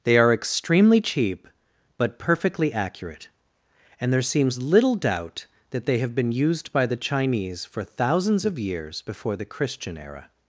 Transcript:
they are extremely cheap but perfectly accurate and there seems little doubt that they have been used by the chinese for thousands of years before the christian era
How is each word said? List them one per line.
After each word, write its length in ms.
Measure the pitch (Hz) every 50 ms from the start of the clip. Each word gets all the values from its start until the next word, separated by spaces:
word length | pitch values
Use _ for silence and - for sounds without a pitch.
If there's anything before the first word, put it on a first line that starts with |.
| _
they 140 | 123 120
are 160 | 117 117 120 117
extremely 640 | 110 - - - - - - 165 180 202 220 226 226
cheap 480 | 220 - - 156 120 98 92 - _ - _ _ _ _ _ _ _ _ _
but 200 | - 123 110 -
perfectly 560 | _ - - 170 165 - 185 185 - 160 147 113
accurate 560 | 110 98 92 - - 92 85 78 - - - _ _ _ _ _ _ _ _ _ _ _ _ _ _
and 120 | 123 123
there 120 | 131 131 127
seems 380 | - - 151 135 131 127 123
little 340 | 127 143 170 220 240 262 247
doubt 500 | 190 - 117 92 87 85 82 _ - - _ _ _ _ _
that 160 | - 123 107
they 140 | - 131 117
have 160 | 131 120 117
been 160 | 123 120 117
used 420 | 117 127 143 160 170 156 - - -
by 140 | 143 127
the 80 | 113 123
chinese 720 | 117 - - 143 135 135 135 127 107 95 92 90 85 -
for 180 | - - 113 95
thousands 600 | - _ - 123 123 156 185 185 214 214 196 196
of 140 | 214 180
years 460 | 135 107 95 90 82 78 78 - -
before 340 | - - 104 - - 117 101
the 80 | 95 104
christian 540 | - - - 147 127 - - - 98 85
era 320 | 78 73 71 71 71 - _ _ _ _